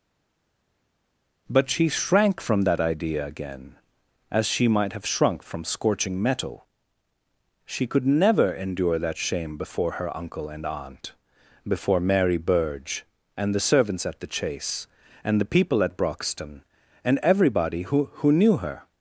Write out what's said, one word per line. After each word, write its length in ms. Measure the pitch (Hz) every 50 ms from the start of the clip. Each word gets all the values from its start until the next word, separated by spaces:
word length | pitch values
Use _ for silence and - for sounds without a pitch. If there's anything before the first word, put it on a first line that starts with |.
| _ _ _ _ _ _ _ _ _ _ _ _ _ _ _ _ _ _ _ _ _ _ _ _ _ _ _ _ _ -
But 220 | 123 135 135 -
she 180 | - - 165 156
shrank 520 | - - - - 175 202 214 202 185 -
from 220 | - - 110 98
that 180 | 98 92 87 82
idea 440 | 82 82 82 76 82 80 78 76 71
again, 520 | 71 71 - 73 71 69 65 65 67 65 _ _ _ _ _ _ _ _ _ _ _
as 160 | - 110 107
she 200 | - - - 123
might 260 | 117 110 107 104 98
have 140 | - 107 -
shrunk 360 | - - - 151 117 87 80
from 200 | - - - 85
scorching 580 | 82 - - - - 110 104 - - 95 92 92
metal. 460 | 104 127 127 - - 69 58 - _ _ _ _ _ _ _ _ _ _ _ _ _ _ _ _ _ _ _ _ _
She 220 | - - - 135
could 200 | 117 - 139 127
never 460 | 131 139 156 175 220 220 165 113 95
endure 460 | 80 - 95 98 92 85 90 85 82 80
that 180 | 82 82 80
shame 400 | - - - 104 87 82 78 76
before 360 | 76 80 - - - 87 82
her 220 | - - 90 85 69
uncle 320 | 80 85 82 - 80 76 76
and 160 | 76 76 78
aunt, 500 | 78 78 73 67 67 67 - - - - _ _ _ _ _ _ _ _ _ _
before 340 | 101 98 87 - - 95 87
Mary 360 | 87 95 98 95 92 92 90
Burge, 680 | 82 85 95 90 85 80 76 71 69 71 - - - - _ _ _ _ _ _
and 180 | - 104 101 101
the 60 | 101
servants 460 | - - 151 139 117 104 98 87 -
at 140 | 90 80 _
the 60 | -
Chase, 600 | - - - - 82 71 69 - - - - - _ _ _ _ _ - -
and 180 | _ 107 107 104
the 40 | 104
people 380 | - - 175 190 - 139 107
at 140 | 92 87 -
Broxton, 680 | - 95 80 76 _ - - - - 80 73 73 69 _ _ _ _ _ _ _ _ _
and 140 | 120 135 139
everybody 640 | - 160 190 196 196 139 104 95 82 82 82 85
who 280 | 92 - 139 143 143 135 -
who 180 | - - 147
knew 240 | 147 165 202 226 190
her. 300 | 117 92 76 69 - - _ _ _